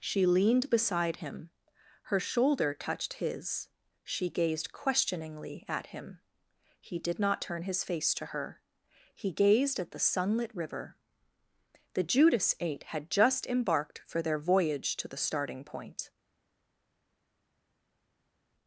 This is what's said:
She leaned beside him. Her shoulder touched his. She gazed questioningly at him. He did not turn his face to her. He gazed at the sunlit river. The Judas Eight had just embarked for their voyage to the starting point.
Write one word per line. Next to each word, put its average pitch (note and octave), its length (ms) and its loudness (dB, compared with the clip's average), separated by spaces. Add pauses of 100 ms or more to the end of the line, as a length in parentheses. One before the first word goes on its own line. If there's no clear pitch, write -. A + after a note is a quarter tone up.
She F#3+ 220 2
leaned G3+ 460 4
beside E3+ 460 0
him. C#3+ 340 -10 (540)
Her G3 140 2
shoulder A#3 540 2
touched - 480 -6
his. - 480 -4 (340)
She - 280 -4
gazed E3 400 -2
questioningly D#3 960 -4
at D#3 200 -4
him. - 340 -12 (600)
He - 160 -6
did E3+ 220 -2
not G3+ 220 0
turn E3+ 220 -6
his F#3 200 -2
face - 340 -2
to D#3 120 -6
her. - 360 -6 (500)
He F#3+ 200 -4
gazed G#3+ 480 4
at - 140 -6
the - 60 -12
sunlit G#3+ 560 0
river. D3 420 -6 (1000)
The F3+ 80 2
Judas A#3+ 560 4
Eight E3 260 -2
had D#3+ 240 -6
just B3 380 4
embarked F#3+ 580 0
for - 160 -4
their D#3+ 160 0
voyage D#3 600 2
to - 100 -10
the D#3 100 -10
starting C#3 480 -4
point. - 460 -10 (2500)